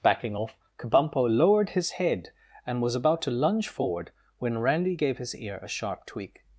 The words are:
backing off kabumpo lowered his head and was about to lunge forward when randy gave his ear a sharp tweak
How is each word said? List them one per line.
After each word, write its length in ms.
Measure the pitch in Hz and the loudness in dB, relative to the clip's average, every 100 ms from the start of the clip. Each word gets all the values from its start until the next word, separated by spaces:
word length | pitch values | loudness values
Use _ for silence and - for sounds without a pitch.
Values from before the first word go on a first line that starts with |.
backing 320 | 110 101 113 | 4 2 -2
off 220 | 101 110 - _ - | -4 -4 -8 _ -10
kabumpo 500 | 117 135 151 139 120 | 2 2 4 2 4
lowered 400 | 113 175 208 202 | 6 6 4 2
his 220 | 185 170 | -2 -4
head 420 | - 175 101 - _ _ - | -2 -2 -2 -6 _ _ -14
and 180 | - 123 | -6 -2
was 120 | 120 | 0
about 280 | 120 147 165 | 2 2 2
to 80 | - | -2
lunge 380 | 120 151 220 - | 0 0 0 -4
forward 420 | - 92 85 - _ _ _ | -4 -2 -2 -6 _ _ _
when 200 | 123 117 | -4 0
randy 380 | 120 156 180 | 0 2 0
gave 220 | 170 143 123 | 0 -2 -2
his 180 | 123 | -6
ear 240 | 131 107 98 | -8 -8 -8
a 60 | 101 | -8
sharp 380 | - 107 92 | -6 -4 -6
tweak 400 | - 113 98 - _ | -8 -8 -10 -12 _